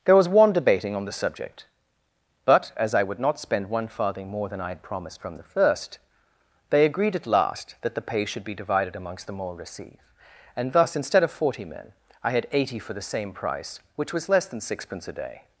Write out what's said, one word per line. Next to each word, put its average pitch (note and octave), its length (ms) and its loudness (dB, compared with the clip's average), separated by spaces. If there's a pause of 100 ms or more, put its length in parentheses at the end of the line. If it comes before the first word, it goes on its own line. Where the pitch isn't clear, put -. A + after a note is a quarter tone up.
There F#3 100 8
was F#3+ 120 8
one G#3 240 8
debating G#2+ 440 2
on G2+ 100 -2
the G2 60 -6
subject; - 560 -8 (800)
but, E3+ 300 6
as A2 200 -2
I G2+ 80 6
would G2 160 -4
not C#3+ 200 0
spend G2 300 -4
one A2+ 180 -4
farthing G2 420 -4
more G2+ 200 -6
than G2 100 -8
I F2+ 100 -6
had F2+ 120 -10
promised F2+ 400 -10
from F2 160 -10
the - 60 -16
first, - 560 0 (720)
they D3 140 6
agreed F#3 300 0
at E3+ 120 -6
last - 540 0
that A#2 120 -2
the - 80 -4
pay G#2+ 240 -2
should G2+ 180 -8
be G#2 120 -8
divided F#2+ 400 -2
amongst F#2 320 -10
them G2 120 -10
all; F#2 160 -8
receive - 420 -14 (580)
and B2+ 180 -4
thus, C3+ 220 4
instead E3+ 280 2
of D#3+ 80 -2
forty B2+ 340 -2
men, B1 280 -14 (300)
I A#2 80 -2
had A#2+ 200 0
eighty B2+ 280 0
for - 140 -10
the G2 80 -8
same G#2 300 -6
price, D#2 480 -8 (160)
which D3 180 -4
was E3 160 -4
less F#3+ 160 4
than A2+ 160 -10
sixpence - 460 -8
a E2+ 60 -10
day. B1+ 300 -10 (160)